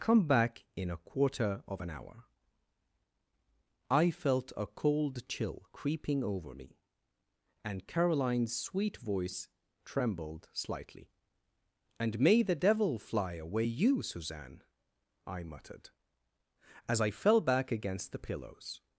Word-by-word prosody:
"Come 225 -4 +6
back 115 -4 +3
in 95 -2 -4
a 85 - -5
quarter 120 +1 0
of 95 -2 -6
an 85 - -6
hour." 75 -5 -12 1.7
I 160 +6 +6
felt 130 -5 0
a 105 - -3
cold 145 -3 0
chill - - -5
creeping 145 -2 -1
over 95 - -4
me, 65 -1 -17 0.9
and 95 -3 -5
Caroline's 130 -9 +2
sweet 195 +1 -1
voice 95 -5 -4 0.4
trembled 85 - -3
slightly. - - -7 0.9
"And 110 -1 -1
may 220 - +8
the 185 -5 +1
devil 195 - +3
fly 100 -4 -2
away 90 +8 -1
you, 185 - +3
Suzanne!" 75 -5 -8 0.6
I 90 -1 -7
muttered, 75 -4 -14 1.0
as 115 -1 +3
I 110 -1 +3
fell 210 - +5
back 130 -8 +2
against 100 -4 -3
the - - -7
pillows. - - -9
115 Hz, 125 wpm, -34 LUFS, 95-150 Hz, 1.7 s, may